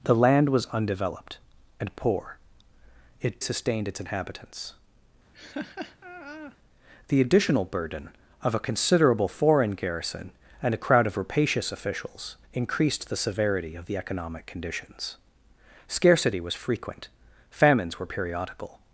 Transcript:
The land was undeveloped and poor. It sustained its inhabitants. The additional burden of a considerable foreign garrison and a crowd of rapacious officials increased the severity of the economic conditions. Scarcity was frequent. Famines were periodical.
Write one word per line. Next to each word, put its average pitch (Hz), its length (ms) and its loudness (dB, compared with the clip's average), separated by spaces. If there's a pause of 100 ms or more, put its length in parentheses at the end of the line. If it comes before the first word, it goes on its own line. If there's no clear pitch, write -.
The 123 120 4
land 139 340 6
was 131 240 2
undeveloped 101 640 -4 (420)
and 107 160 -8
poor. - 440 -4 (800)
It - 220 -4
sustained 110 480 -2
its 95 100 -10
inhabitants. - 760 -8 (2250)
The 135 120 4
additional 127 460 4
burden 80 420 -6 (340)
of 113 120 0
a 110 100 -2
considerable 120 640 4
foreign 143 440 2
garrison 87 600 -6 (300)
and 123 100 2
a 107 100 -4
crowd 120 240 6
of 101 120 -2
rapacious 127 520 0
officials - 680 -8 (180)
increased - 560 0
the 104 100 -4
severity 95 540 0
of 85 100 -10
the 98 140 -4
economic 82 480 -6
conditions. - 720 -10 (720)
Scarcity 135 520 4
was 85 140 -8
frequent. - 540 -6 (420)
Famines 120 480 4
were 90 80 -6
periodical. 87 720 -6 (160)